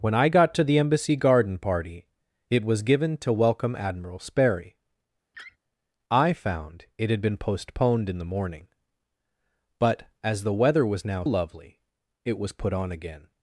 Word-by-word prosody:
When 110 -1 0
I 140 +6 +5
got 165 -1 +6
to 165 - +4
the 145 0 +4
Embassy 150 +1 +2
garden 125 -9 +4
party 85 -3 -5 0.4
(it 120 -2 +2
was 110 -1 +1
given 145 +7 +2
to 130 - -2
welcome 115 +2 +1
Admiral 90 -4 -7
Sperry) 95 -5 0 1.3
I 170 - +5
found 85 - -7
it 110 0 -2
had 115 -2 +1
been 110 0 -1
postponed 110 +3 -1
in 95 -2 -5
the 85 0 -9
morning, 95 -3 -6 1.1
but - - +1 0.2
as 110 -2 -2
the 105 -1 -1
weather 140 +7 +4
was 100 -4 -3
now 95 -3 -5
lovely, - - -4 0.5
it 115 -3 -2
was 100 0 -6
put 100 -2 -5
on 95 -1 -3
again. 80 -3 -13
105 Hz, 160 wpm, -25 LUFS, 90-125 Hz, 1.3 s, got